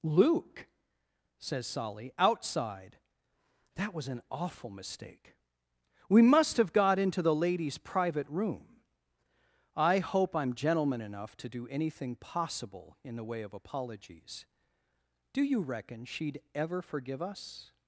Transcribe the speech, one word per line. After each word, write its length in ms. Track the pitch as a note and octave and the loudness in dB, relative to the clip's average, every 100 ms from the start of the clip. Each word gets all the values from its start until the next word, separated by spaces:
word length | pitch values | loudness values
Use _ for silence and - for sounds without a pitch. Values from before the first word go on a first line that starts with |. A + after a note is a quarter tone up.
"'Luke,' 640 | D#3+ D#3 C4+ E4+ - - - _ _ _ _ _ _ _ | 4 6 6 6 -2 -20 -20 _ _ _ _ _ _ _
says 280 | - C3+ A#2 | -6 -6 -4
Solly, 440 | C#3 A2 G#2 B2+ - | -6 -6 -8 -12 2
outside, 800 | F#3+ A3+ - D#3 A#2 F#2+ F#2+ - _ _ _ _ _ _ _ | 2 2 -4 -4 -4 -8 -14 -20 _ _ _ _ _ _ _
'that 180 | - G3+ | -8 -6
was 140 | E3+ C3 | -6 -8
an 140 | B2 _ | -8 _
awful 400 | C#3 F3 - A2+ | -6 -6 -8 -14
mistake. 640 | G2 F#2+ - F#2 - - _ _ _ _ _ _ _ _ | -12 -12 -12 -14 -18 -20 _ _ _ _ _ _ _ _
We 140 | G#3+ | 8
must 340 | A#3 D4+ D4+ - | 10 8 6 2
have 160 | G3 | 4
got 260 | G#3 G3 F#3+ | 4 4 4
into 220 | G3 F#3 | 2 2
the 140 | D#3+ | 2
lady's 420 | D3+ F3 F3+ D3+ - | 2 2 0 -4 -6
private 500 | - F#3+ F3+ D3 C#3 | -4 0 0 -2 -4
room. 520 | D#3 G#3+ F2+ - - _ _ _ _ _ _ _ _ _ - | -4 -4 -4 -10 -20 _ _ _ _ _ _ _ _ _ 0
I 220 | D#3+ F#3+ | 2 2
hope 360 | - G3 F#3 | 2 2 2
I'm 200 | D#3 C3 | 0 -2
gentleman 460 | A#2+ D3 E3 C#3+ B2 | 0 2 2 0 -2
enough 360 | G#2+ G2+ G#2+ - | -6 -10 -10 -10
to 120 | B2 | -10
do 180 | A#2+ A#2+ | -10 -8
anything 480 | C#3 D#3+ - C3 A#2 | -4 -4 -4 -10 -8
possible 800 | - F3 E3 - G#2+ F#2+ D#2+ - | -6 -4 -4 -6 -10 -14 -18 -18
in 120 | C3+ | -12
the 100 | A#2 | -10
way 180 | A2+ A#2 | -8 -8
of 100 | G#2 | -8
apologies. 960 | G2+ - C#3 B2+ G#2 - E2 - - - _ _ _ _ _ _ _ _ | -12 -8 -6 -6 -10 -16 -20 -16 -18 -18 _ _ _ _ _ _ _ _
Do 100 | C4 | -2
you 180 | C#4+ B3+ | 0 0
reckon 440 | C#3 A#2 - A2+ | 0 -6 -8 -12
she'd 360 | B2 - D3+ C3 _ | -12 -6 -6 -6 _
ever 260 | D3 D#3+ F3+ | -4 -4 -4
forgive 400 | - D3 B2+ C3+ | -6 -8 -6 -6
us? 520 | F#3 G3 - - - _ | -6 -8 -16 -18 -20 _